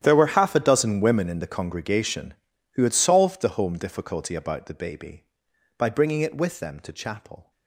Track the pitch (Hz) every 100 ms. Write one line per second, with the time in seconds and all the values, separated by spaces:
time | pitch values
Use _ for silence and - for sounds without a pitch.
0 | - 151 151 - 196 156 139 131 113 101
1 | 110 113 87 85 85 - 87 85 82 104
2 | 110 - - - _ _ _ - 120 -
3 | - 185 190 - 110 - 95 87 95 -
4 | - 85 - 82 80 78 - 80 85 76
5 | 78 82 _ _ _ _ _ _ 117 110
6 | 151 151 156 139 175 - 78 73 - -
7 | 113 107 - - _ _